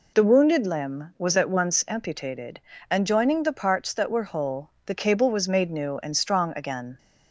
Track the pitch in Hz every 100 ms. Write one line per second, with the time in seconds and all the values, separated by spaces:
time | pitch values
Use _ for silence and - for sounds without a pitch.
0 | _ - 208 254 302 330 196 156 139 139
1 | 156 _ 180 190 165 185 175 - - 226
2 | 190 151 135 123 120 - _ - - 190
3 | 196 214 247 320 311 - 196 190 - -
4 | 202 226 202 165 139 135 147 _ - 196
5 | 214 208 254 214 185 190 175 156 143 139
6 | 151 151 - 190 170 151 143 131 123 131
7 | _ _ _